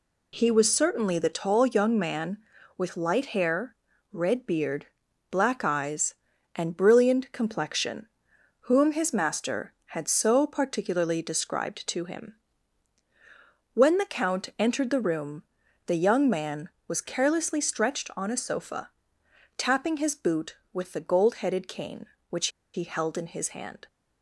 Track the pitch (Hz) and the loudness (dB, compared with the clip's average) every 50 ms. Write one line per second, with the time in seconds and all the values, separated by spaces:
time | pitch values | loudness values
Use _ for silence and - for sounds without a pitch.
0 | _ _ _ _ _ _ - - 233 233 226 220 214 - - - - 339 - 233 | _ _ _ _ _ _ -2 0 2 4 6 6 4 4 4 2 2 2 2 0
1 | 220 190 175 165 160 160 - - - 196 202 226 254 247 226 208 202 220 233 214 | -2 0 0 0 0 -2 -2 -2 -2 2 4 4 4 4 4 2 2 4 2 2
2 | 175 160 151 151 160 170 202 - _ _ _ - - _ _ - 185 175 - 185 | 0 0 -2 -4 -4 -6 -6 -8 _ _ _ -20 -20 _ _ -6 -6 -6 -4 -4
3 | 165 165 180 254 277 - - 202 175 165 165 175 233 269 _ _ _ _ _ _ | 0 0 0 0 0 -2 -2 0 0 0 0 -2 -4 -8 _ _ _ _ _ _
4 | _ _ - 175 170 180 247 254 254 - 175 156 151 135 139 147 - _ _ _ | _ _ -6 -2 0 0 0 -2 -2 -4 -2 -2 0 -2 -4 -6 -8 _ _ _
5 | _ _ _ _ _ _ - 185 202 240 262 240 - 165 147 147 139 143 151 156 | _ _ _ _ _ _ 0 2 2 2 0 0 0 0 0 0 -2 -4 -4 -4
6 | - - - _ _ _ _ _ _ _ _ - 170 165 170 170 185 208 233 247 | -4 -4 -6 _ _ _ _ _ _ _ _ -4 -4 -4 -2 4 6 8 8 8
7 | 247 254 254 262 254 - - - 226 214 220 - 156 - - - - - - - | 8 6 2 2 -2 -6 -4 -4 -4 -2 -2 -4 -6 -4 -4 -4 -4 -4 -6 -10
8 | 220 _ _ _ _ _ _ _ _ _ _ _ _ - 254 269 294 311 294 302 | -14 _ _ _ _ _ _ _ _ _ _ _ _ 2 4 4 4 4 2 0
9 | 330 - - 202 160 151 147 - - 131 117 101 - - _ _ _ _ - 165 | -2 -2 0 0 0 -2 -2 -4 -6 -6 -6 -6 -6 -10 _ _ _ _ -8 -6
10 | 147 - - - - 220 233 262 302 285 - - 277 269 - 220 202 - 180 180 | -4 -2 -2 2 2 4 4 4 4 2 0 -2 -2 -2 -2 -6 -4 -2 0 0
11 | 170 165 170 165 165 - 160 - - - - 64 58 - 208 - - - - 175 | 0 0 0 -2 -4 -4 -4 -4 -4 -4 -4 -4 -4 -6 -8 -8 -10 -6 -6 -6
12 | 170 175 - - - - - _ _ _ _ _ _ _ _ _ _ _ _ _ | -8 -8 -10 -14 -14 -16 -20 _ _ _ _ _ _ _ _ _ _ _ _ _
13 | _ _ _ _ - - - - - _ _ _ _ _ _ 220 254 311 339 381 | _ _ _ _ -20 -20 -20 -20 -20 _ _ _ _ _ _ 4 6 6 6 2
14 | 403 - - 247 220 185 185 185 - - _ - 208 247 233 - 269 240 285 269 | 0 -2 -4 -2 -2 -2 -2 -2 -6 -10 _ 0 0 0 2 0 0 0 0 0
15 | 220 180 160 156 147 143 147 151 _ _ _ _ _ _ _ _ _ - 180 165 | 0 0 -2 -2 -4 -8 -10 -12 _ _ _ _ _ _ _ _ _ -2 0 2
16 | 170 196 226 269 294 262 202 156 151 151 151 151 175 - _ _ _ - 175 - | 4 4 4 6 4 4 2 2 -2 -4 -6 -8 -10 -14 _ _ _ -6 -6 -6
17 | - - - - 262 294 320 339 320 - - 302 285 - - - 214 240 269 - | -6 -6 -2 0 2 2 2 0 -2 -2 -2 -2 -2 -2 0 0 -2 0 0 -6
18 | - - - - 190 202 247 247 - - 170 170 - - - - - - _ _ | -10 -8 -8 -8 -6 -4 -4 -6 -4 -4 -6 -6 -6 -8 -10 -10 -10 -12 _ _
19 | _ _ _ _ _ _ _ _ _ _ _ - - 247 262 269 269 330 320 277 | _ _ _ _ _ _ _ _ _ _ _ -4 0 0 0 2 0 -2 -2 0
20 | 294 311 - _ - 180 165 156 160 - - _ _ _ _ 185 180 - - 156 | -2 -4 -4 _ 0 0 0 0 -4 -6 -14 _ _ _ _ -8 -8 -6 -10 -10
21 | - - 180 180 196 233 - - - 185 180 185 - - - - - - - - | -2 0 2 4 4 4 2 0 -4 -2 -2 -2 -6 -8 -12 -10 -10 -10 -12 -14
22 | - _ _ _ _ _ - 170 - - _ _ _ _ - 185 175 - - 165 | -16 _ _ _ _ _ -6 -4 -4 -4 _ _ _ _ -8 -8 -8 -4 -4 -2
23 | 160 160 151 180 170 165 - 160 160 - - - - 92 - - - _ _ _ | -2 -2 -2 -4 -8 -6 -8 -8 -8 -8 -8 -10 -12 -12 -14 -16 -20 _ _ _
24 | _ _ _ _ | _ _ _ _